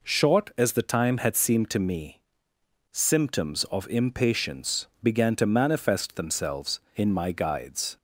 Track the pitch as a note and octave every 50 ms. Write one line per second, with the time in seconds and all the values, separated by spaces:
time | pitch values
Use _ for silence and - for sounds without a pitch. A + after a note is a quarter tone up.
0 | _ - - - - C#3+ E3+ G3+ G#3 - - - B2 A#2+ - B2 - - - A#2
1 | A#2+ B2 B2+ A#2+ - A#2 - - - - A#2 A2+ A2 - - G#2+ F#2+ F2+ F2+ E2
2 | D2+ D2 - _ _ _ _ _ _ _ _ _ _ _ _ _ _ _ - -
3 | - - D#3 D#3 D3+ C3+ - A2+ E2 D2+ D#2 - - - - F#2+ F#2 - - A#2
4 | B2 B2+ B2+ - B2+ A#2 A2+ - - - C#2+ C2+ B1 - - - - _ _ _
5 | - A#2 A2+ A#2 A2+ A2+ A2+ - A#2+ G#2 G#2+ A#2+ C3 D3 D#3+ - - - G2+ F#2
6 | - - _ - F2 D#2 - - F2 D2+ C#2 C#2 C#2+ - - - _ _ _ -
7 | G#2 G#2 G2 F2+ F2 F2+ F2 - E2+ D#2+ D2+ C2+ B1 C2+ C2 - - - - _